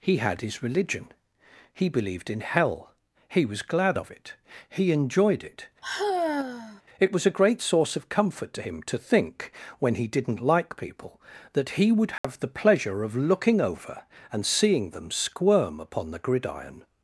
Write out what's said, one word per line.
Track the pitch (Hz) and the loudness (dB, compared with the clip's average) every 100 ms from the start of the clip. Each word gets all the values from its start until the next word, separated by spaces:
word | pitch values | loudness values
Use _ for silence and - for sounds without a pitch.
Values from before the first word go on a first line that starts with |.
He | - 165 | 2 2
had | 110 87 | 2 -2
his | 107 - | -6 -6
religion | 120 147 190 90 - _ _ _ _ - _ | -2 -2 -2 -6 -8 _ _ _ _ -20 _
he | - 185 | -4 0
believed | 127 98 90 - | 0 -2 -6 -6
in | 107 | -6
hell; | - 170 147 78 - _ _ _ _ | 0 2 2 -2 -10 _ _ _ _
he | 190 | 0
was | 123 104 | 2 -2
glad | - 165 190 - | -4 0 0 0
of | 82 | -6
it; | - - - _ - - | -16 -20 -20 _ -20 -12
he | - 190 | -2 2
enjoyed | 151 139 185 208 143 | 2 2 4 4 2
it; | - - - _ - - 415 359 330 294 262 247 220 208 _ - | -6 -18 -20 _ -10 -4 0 0 0 -2 -4 -10 -14 -20 _ 0
it | 190 | 0
was | 180 190 | 2 0
a | - | 4
great | 196 240 | 2 2
source | - 165 147 | 2 2 2
of | 151 - | -2 -2
comfort | - 113 - - | 0 0 -2 -10
to | - | -8
him | 110 - | -8 -8
to | - 123 | -6 -6
think | - 220 80 - - - - - | 2 2 2 -8 -16 -16 -20 -2
when | 127 117 | 0 0
he | 113 | 0
didn't | 139 127 104 | -2 -2 -2
like | 127 170 165 - | 2 2 0 -12
people | - - - _ - - - | -12 -12 -18 _ -20 -20 -4
that | 143 131 - | -2 -2 2
he | 208 | 4
would | 220 220 | 4 2
have | - 135 - | -2 -8 -6
the | 131 | -8
pleasure | - 214 180 107 98 | 2 4 4 2 -4
of | 110 | -4
looking | 117 147 180 233 220 | -2 2 4 4 4
over | 113 80 - - _ - - | 2 -2 -12 -16 _ -20 -8
and | 110 - | -4 -2
seeing | - 214 165 92 | 2 4 2 0
them | 87 82 | -10 -8
squirm | - - - 180 202 95 76 | -6 -6 0 4 4 2 -6
upon | 80 - 80 | -8 -6 -6
the | 82 | -6
gridiron. | - 127 127 71 67 65 - _ | -2 -2 -2 -8 -14 -18 -20 _